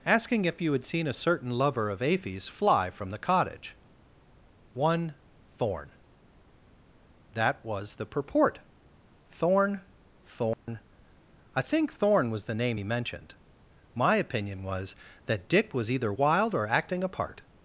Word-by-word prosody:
"Asking 225 Hz, +1 st, +4 dB
if 165 Hz, -, 0 dB
you 160 Hz, -4 st, +1 dB
had 130 Hz, -2 st, 0 dB
seen 165 Hz, +4 st, -1 dB
a 140 Hz, -, -1 dB
certain 150 Hz, -7 st, +1 dB
lover 120 Hz, -3 st, +1 dB
of 100 Hz, +2 st, -5 dB
Afy's 130 Hz, -, 0 dB
fly -, -, +3 dB
from -, -, -10 dB
the -, -, -8 dB
cottage. -, -, 0 dB, 1.0 s
One 160 Hz, +3 st, +1 dB, 0.3 s
Thorn." -, -, -4 dB, 1.4 s
"That -, -, +1 dB
was 105 Hz, -2 st, -6 dB
the 110 Hz, -, -8 dB
purport. 270 Hz, -, +1 dB, 0.6 s
Thorn, 195 Hz, +3 st, +2 dB, 0.4 s
Thorn 115 Hz, -1 st, -5 dB, 0.8 s
I -, -, +3 dB
think 305 Hz, -1 st, +1 dB
Thorn 205 Hz, -, +4 dB
was 110 Hz, -3 st, -5 dB
the 115 Hz, -, -4 dB
name 120 Hz, -1 st, 0 dB
he 105 Hz, -, -5 dB
mentioned. 120 Hz, +4 st, -4 dB, 0.6 s
My -, -, +5 dB
opinion 100 Hz, -2 st, -3 dB
was, 95 Hz, +1 st, -5 dB, 0.3 s
that 110 Hz, -7 st, -2 dB
Dick 195 Hz, +6 st, +4 dB
was 120 Hz, -4 st, -1 dB
either 125 Hz, -5 st, 0 dB
wild 165 Hz, -, +3 dB
or 105 Hz, -7 st, 0 dB
acting 180 Hz, -, +1 dB
a 185 Hz, -, 0 dB
part." 195 Hz, -, -7 dB
135 Hz, 145 wpm, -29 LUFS, 110-185 Hz, 1.4 s, My